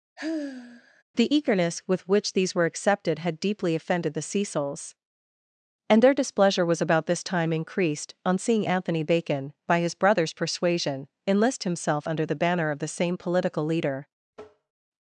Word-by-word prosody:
The 235 +4 +3
eagerness 210 - +1
with 185 -1 -2
which 205 +1 +2
these 185 -2 0
were 175 -2 +3
accepted 175 -2 0
had 165 -1 -4
deeply 190 -3 -1
offended 160 -1 -2
the 155 - -4
Cecils; 150 -5 -4 0.9
and 215 +2 +6
their 265 +2 +8
displeasure 195 -9 +3
was 170 -1 0
about 160 -3 +2
this 175 -2 -1
time 165 -3 -1
increased, 160 -1 -3
on 185 0 +2
seeing 220 -4 +1
Anthony 175 -2 -1
Bacon, 150 -4 -1
by 170 -1 +3
his 170 -1 -1
brother's 175 -4 +3
persuasion, 165 -4 -2 0.2
enlist 220 +6 +2
himself 160 -4 -2
under 160 -1 -2
the 160 - -3
banner 170 -1 +1
of 145 -1 -5
the 155 - -5
same 180 +3 -2
political 180 -2 -1
leader. 150 -3 -2
170 Hz, 150 wpm, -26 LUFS, 160-190 Hz, 0.9 s, their